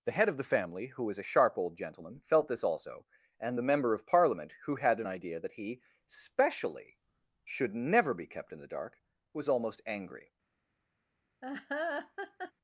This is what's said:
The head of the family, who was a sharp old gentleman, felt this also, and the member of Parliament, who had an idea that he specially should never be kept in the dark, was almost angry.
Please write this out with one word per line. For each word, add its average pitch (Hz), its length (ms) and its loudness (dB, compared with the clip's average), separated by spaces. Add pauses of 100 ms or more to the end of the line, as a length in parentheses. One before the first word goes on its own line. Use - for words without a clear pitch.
The - 80 -2
head 208 180 4
of 151 80 -2
the 135 60 -6
family, 95 440 0
who 131 160 -6
was 101 160 -2
a 98 40 -8
sharp 123 360 6
old 87 180 -2
gentleman, 87 460 -10
felt 156 240 4
this 117 160 -2
also, 76 420 -2 (340)
and 120 200 -2
the 123 120 0
member 135 240 4
of - 140 -4
Parliament, 127 460 4 (100)
who 143 120 -4
had 120 240 2
an 107 80 -4
idea 87 340 -6
that - 120 -8
he 113 280 -8 (260)
specially - 920 -2 (460)
should 113 300 -2
never 151 380 2
be 85 140 -6
kept - 260 -12
in 78 80 -12
the 71 60 -16
dark, - 360 -8 (300)
was 147 160 -4
almost 117 380 0
angry. 98 460 -8 (2250)